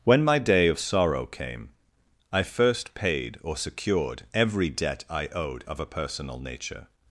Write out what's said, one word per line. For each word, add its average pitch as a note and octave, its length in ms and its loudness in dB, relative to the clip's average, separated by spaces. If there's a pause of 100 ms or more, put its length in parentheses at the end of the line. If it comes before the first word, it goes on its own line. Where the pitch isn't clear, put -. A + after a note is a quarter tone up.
When C3 200 6
my D3 160 4
day F#2 280 6
of D#2+ 120 2
sorrow D#2 480 0
came, B1 420 -12 (640)
I F#2+ 80 2
first - 540 0
paid C#2 480 -2
or D#2+ 120 -4
secured D2+ 680 -2 (100)
every G#2+ 340 2
debt C#2+ 440 -4
I D2+ 160 -4
owed C#2+ 400 -6
of D2 120 -8
a D2 60 -4
personal C#2 540 -8
nature. B1 480 -12 (220)